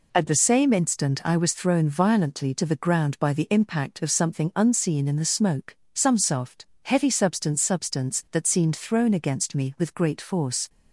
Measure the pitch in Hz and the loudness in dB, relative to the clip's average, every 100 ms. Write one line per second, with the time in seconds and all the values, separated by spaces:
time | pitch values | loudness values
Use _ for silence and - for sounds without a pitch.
0 | _ 180 160 151 - 247 277 202 170 - | _ -2 0 0 2 4 4 2 0 -2
1 | 143 135 165 165 170 - 180 175 156 143 | -2 -2 0 0 0 -2 0 2 2 2
2 | 190 226 147 - 135 135 156 156 175 170 | 2 4 0 -2 -4 -2 -2 -2 0 2
3 | 147 - 147 147 180 208 214 160 135 - | 0 0 0 0 0 2 2 -2 -6 -6
4 | 156 - 165 160 156 - 226 233 190 147 | -4 0 -2 0 -2 2 2 2 0 0
5 | 139 147 160 - 208 139 - - _ - | 0 -2 -2 0 0 0 -6 -20 _ -2
6 | 269 226 - 139 127 - - _ - 262 | 2 2 0 -2 -4 -12 -20 _ -2 2
7 | 285 - 190 - 156 147 - 180 - 143 | 2 2 0 0 -2 -2 0 -2 -2 -4
8 | 131 - - 165 - 185 160 151 - 226 | -4 -6 -4 -2 0 2 2 0 -2 0
9 | 240 190 147 135 - 143 135 - 170 - | 2 0 0 -4 -4 -4 -4 -4 -6 0
10 | 160 - - 190 135 - - _ _ | -2 -2 -6 -4 -2 -4 -8 _ _